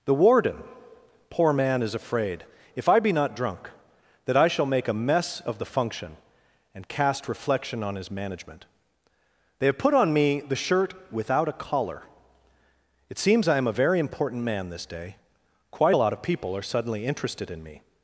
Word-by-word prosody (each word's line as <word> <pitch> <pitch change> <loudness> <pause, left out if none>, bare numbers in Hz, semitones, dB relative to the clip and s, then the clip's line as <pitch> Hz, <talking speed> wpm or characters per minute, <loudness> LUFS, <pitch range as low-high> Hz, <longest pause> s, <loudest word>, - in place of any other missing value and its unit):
The 135 - +3
Warden, 255 - +5 0.7
poor 165 -3 +3
man, 130 -3 +1
is 110 - -3
afraid, 110 -5 -4 0.3
if - - -1
I - - +8
be 220 -3 +2
not 145 -4 0
drunk, 120 -8 -5 0.6
that 130 - -1
I 140 - +8
shall 170 -3 0
make 130 -2 0
a - - 0
mess 170 +10 0
of 115 -3 -6
the - - -5
function 105 - -4 0.6
and 95 -1 -16
cast 140 -1 -1
reflection 135 -4 -3
on 100 -1 -5
his 95 0 -10
management... 100 -3 -10 0.9
They 135 - +2
have 140 0 +3
put 280 +2 +2
on 245 - +5
me 145 -1 +3
the 140 -1 -4
shirt 185 +6 +1 0.2
without 130 +8 0
a 150 - -2
collar.. - - -4 1.1
It - - -6
seems 215 +1 +4
I 155 -4 +4
am 130 - 0
a 115 - 0
very 150 - +3
important 135 -4 -3
man 100 -6 -4
this 85 0 -9
day. 85 +3 -12 0.5
Quite - - +4
a - - +6
lot - - +3
of - - -7
people 170 - -3
are 100 - -7
suddenly 115 0 -3
interested 125 -7 -4
in 85 -3 -11
me. 75 -1 -19
130 Hz, 185 wpm, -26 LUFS, 105-150 Hz, 1.1 s, I